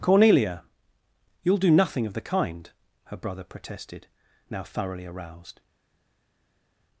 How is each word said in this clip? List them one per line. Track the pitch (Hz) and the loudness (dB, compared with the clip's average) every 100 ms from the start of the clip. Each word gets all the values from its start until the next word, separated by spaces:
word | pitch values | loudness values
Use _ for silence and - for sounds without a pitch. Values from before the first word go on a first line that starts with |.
"Cornelia, | - 196 220 170 101 87 _ _ _ _ _ _ _ _ | 4 6 8 6 2 -6 _ _ _ _ _ _ _ _
you'll | 170 196 | -2 2
do | 185 | 6
nothing | 160 185 139 110 | 4 4 -2 -4
of | |
the | 107 | -6
kind," | - 190 107 82 82 _ _ _ | -4 -2 -2 -6 -16 _ _ _
her | _ 98 | _ -10
brother | 104 92 | -8 -10
protested, | 90 - - 101 - 87 _ _ _ _ _ | -12 -16 -14 -14 -14 -16 _ _ _ _ _
now | 101 | -10
thoroughly | 92 - 95 92 | -8 -8 -6 -8
aroused. | 90 87 85 85 85 - _ _ _ _ _ _ _ _ _ _ _ _ _ _ | -10 -12 -14 -16 -20 -20 _ _ _ _ _ _ _ _ _ _ _ _ _ _